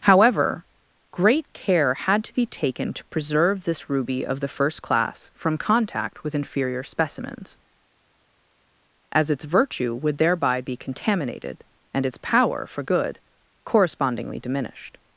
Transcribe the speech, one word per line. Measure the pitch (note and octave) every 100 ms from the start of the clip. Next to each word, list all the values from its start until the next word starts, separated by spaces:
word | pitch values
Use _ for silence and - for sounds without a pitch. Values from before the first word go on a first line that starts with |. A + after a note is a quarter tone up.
However, | - F#3+ A#3 F#3 - F3 _ _ _ _ _
great | - G3 D4 -
care | - - F3 C#3
had | C3+ - G#3
to | -
be | - A#3+
taken | - C#3 B2+ C3
to | C#3
preserve | - D#3+ D3 D3+ F3 G3
this | F3 E3 -
ruby | C#3 B2 C3
of | - C3+
the | C#3
first | - C#3+ -
class | - A#2+ A2+ - -
from | _ E3 D#3
contact | - A3+ A3 - G#2+ -
with | D3+
inferior | D3 C#3+ C#3 C3 B2+
specimens, | - - D#3 - - - - - _ _ _ _ _ _ _ _ _ _ _ _ _ _ _
as | D#3 D3+
its | D3
virtue | D3 F3+ C#4 - B2
would | A#2+ D3+ D3
thereby | D#3+ F3 C#3+ B2+
be | B2+ B2
contaminated, | - B2+ - G3 B2+ - C2 - - _ _
and | C3+ C3
its | -
power | - A#3+ G#3+ A1+ A1
for | -
good | C3+ F3+ F#2+ - _ _ _ _
correspondingly | - A3 F3+ - C3+ A#2 A2+ -
diminished. | A#2+ C#3 A#2+ - - - _